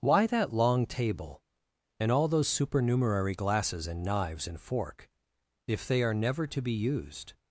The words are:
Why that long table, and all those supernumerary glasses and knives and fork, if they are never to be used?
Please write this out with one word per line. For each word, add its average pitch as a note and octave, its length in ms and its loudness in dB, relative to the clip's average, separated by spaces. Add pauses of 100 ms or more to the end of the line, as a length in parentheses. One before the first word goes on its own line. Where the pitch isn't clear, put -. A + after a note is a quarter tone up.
Why E3 220 4
that A3+ 260 -2
long A#2+ 360 2
table, E2 560 -4 (560)
and A2 120 2
all C#3+ 160 4
those D#3 200 2
supernumerary A#2+ 880 2
glasses G2 500 -2
and E2+ 180 -6
knives F#2 440 -2
and E2+ 120 -10
fork, - 520 -6 (560)
if A2 200 -4
they B2+ 140 2
are A2+ 140 2
never C3+ 320 0
to C#3+ 120 -4
be B2 120 -2
used? G#2+ 640 -4 (160)